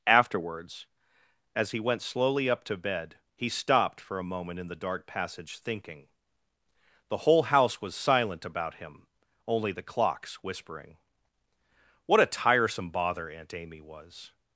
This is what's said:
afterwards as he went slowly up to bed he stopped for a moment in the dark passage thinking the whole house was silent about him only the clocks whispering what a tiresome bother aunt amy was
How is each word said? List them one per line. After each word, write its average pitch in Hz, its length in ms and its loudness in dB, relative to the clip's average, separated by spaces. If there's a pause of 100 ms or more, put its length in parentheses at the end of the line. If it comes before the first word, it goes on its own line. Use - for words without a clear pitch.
afterwards 87 800 2 (680)
as 107 160 -2
he 117 80 -4
went 113 220 0
slowly 131 480 0
up 120 160 0
to 104 120 -4
bed 85 380 -4 (200)
he 120 140 -4
stopped - 520 2
for 95 180 -6
a 92 40 -4
moment 90 360 -6
in 90 80 -8
the 85 80 -8
dark 92 300 -6
passage 90 520 -8
thinking 87 500 -10 (1000)
the 107 80 -2
whole 156 260 6
house 131 380 4
was 95 140 -8
silent 117 500 0
about 82 300 -6
him 78 320 -16 (400)
only 110 240 0
the 87 120 -8
clocks - 600 -2
whispering 80 540 -12 (1080)
what 208 160 6
a 160 40 8
tiresome 113 640 2
bother 87 400 -2
aunt 80 240 -14
amy 82 280 -12
was 78 500 -20 (240)